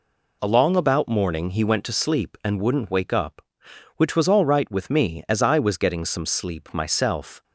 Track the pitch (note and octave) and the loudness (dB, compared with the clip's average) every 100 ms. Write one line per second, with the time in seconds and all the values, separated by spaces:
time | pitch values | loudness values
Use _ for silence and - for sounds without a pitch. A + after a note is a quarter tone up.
0 | _ _ _ _ G#2 A2+ D3+ F#3 C#3 C#3 | _ _ _ _ 2 4 4 2 2 0
1 | - A2+ F#2+ D#2+ F2 F#2+ G#2+ A2 - - | 0 0 0 0 -2 0 0 0 -2 -4
2 | - E3 - - G#2 G2+ G#2+ C#3 G2+ F#2+ | -2 -2 -4 -6 -4 -2 0 -2 -2 -2
3 | F#2 A2+ D2+ - _ _ - - - _ | 0 -4 -4 -10 _ _ -20 -20 -20 _
4 | D#3+ E3 D#3 G#3 C#3+ D3 - G2 - D3+ | 0 2 4 4 4 2 0 -4 0 0
5 | G#2 E2 - G#2 B2 D3+ G#2 F#2+ F#2 E2+ | 0 -2 -4 0 2 2 2 0 0 0
6 | E2 - D#2+ - F2+ D#2+ - F2 D#2 - | -4 -4 -4 -4 -4 -8 -6 -6 -2 -2
7 | B2 D#2+ - - _ | 0 -2 -6 -20 _